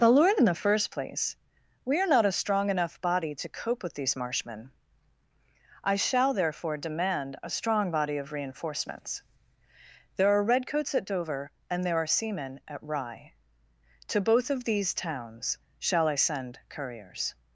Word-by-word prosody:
the 230 - +9
lord 305 - +8
In - - +8
the 175 -6 +4
first 205 +4 +2
place, - - -3 0.5
we 280 +8 +2
are 385 - +2
not 255 - +6
a 200 - +4
strong 200 +3 +1
enough 175 -3 -1
body 175 -4 0
to - - -5
cope 235 -2 -4
with 175 - -5
these 135 -4 0
Marshmen. 125 -2 -4 1.1
I 195 - +3
shall 255 +6 +3
therefore 160 - -1
demand 155 -3 -2
a - - -8
strong 215 -5 +1
body 150 -2 0
of 140 0 -6
reinforcements. 145 +1 -5 0.9
There 195 +1 +4
are 205 0 +5
redcoats 265 +6 +1
at - - +1
Dover 160 -8 -3 0.2
and 180 0 -1
there 175 -2 +1
are 160 -1 0
seamen 150 -9 -1
at 145 - -9
Rye. 140 -6 -6 0.7
To 210 - +1
both 230 +5 +4
of 270 -3 -1
these 205 -5 +1
towns 120 -7 -3 0.2
shall 165 -4 +2
I 150 - +1
send 135 -3 +1
couriers. 125 -7 -6
170 Hz, 160 wpm, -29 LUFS, 145-210 Hz, 1.1 s, the